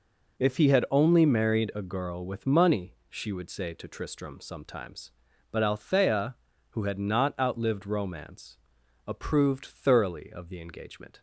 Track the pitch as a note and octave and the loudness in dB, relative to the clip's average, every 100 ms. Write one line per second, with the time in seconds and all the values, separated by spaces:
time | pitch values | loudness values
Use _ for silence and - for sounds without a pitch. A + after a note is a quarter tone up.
0 | _ _ _ _ C3 - C#3+ C3+ - C#3 | _ _ _ _ -2 4 4 4 4 4
1 | D#3+ E3+ D#3 A2+ A2 A2 A2 G#2+ F#2 F#2+ | 6 6 6 4 4 2 0 -4 -6 -4
2 | F2+ F2 F2+ G2 - D3 F3+ A2+ F2+ _ | -4 -6 -6 -4 2 4 4 2 -2 _
3 | _ - A2 F#2 F2 - F2 E2 G2+ - | _ -10 -6 -6 -8 -6 -8 -8 -14 -10
4 | F2 - E2 - - E2 D2 D#2 A#1+ - | -10 -10 -12 -12 -12 -12 -10 -12 -12 -16
5 | - _ _ _ _ A2+ G#2+ G#2 - F#3 | -20 _ _ _ _ -2 0 -2 -2 0
6 | F3 G#2+ A2 - _ _ _ A#2 G2+ G2 | 2 0 -2 -10 _ _ _ -4 -4 -2
7 | G2+ A2 C#3 - B2+ A#2+ A2+ G2+ G2 G#2 | 0 2 0 0 -4 0 -2 -2 -4 -4
8 | G2+ D#2+ C#2+ F#2 - _ _ _ _ _ | -4 -8 -12 -18 -20 _ _ _ _ _
9 | - A2 - D3 C#3+ C3+ - _ - B2 | -12 -8 0 2 2 0 -8 _ 4 4
10 | G2 D#2+ - - E2+ F2 E2+ - D2+ - | 4 -4 -10 -14 -12 -12 -12 -14 -16 -16
11 | - - | -20 -18